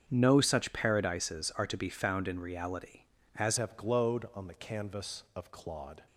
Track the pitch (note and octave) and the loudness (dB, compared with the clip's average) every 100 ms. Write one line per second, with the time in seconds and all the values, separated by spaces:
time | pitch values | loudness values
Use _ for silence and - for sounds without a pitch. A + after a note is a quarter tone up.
0 | _ B2 B2+ C#3 C3+ B2+ - - A2+ G#2+ | _ 4 8 8 6 2 0 -2 2 2
1 | F#2+ F2 - D#2+ D#2 - G2+ G2 F#2 - | 2 -2 -4 -6 -6 -4 -2 -2 -6 -2
2 | G#2 F#2+ F#2+ F2+ F2 F2 F2+ F#2 - - | -2 0 -2 -4 -6 -6 -4 -6 -8 -20
3 | _ _ _ - G#2+ A#2 G#2+ - G#2+ B2 | _ _ _ -2 0 0 -2 -4 2 4
4 | A#2 A#2+ A#2 G2+ F#2 - - A2 G#2 G2+ | 4 0 -4 -10 -12 -12 -8 -6 -4 -8
5 | - - - - - - - D#2 C#2 D2+ | -8 -12 -10 -12 -12 -14 -10 -10 -10 -14
6 | - | -20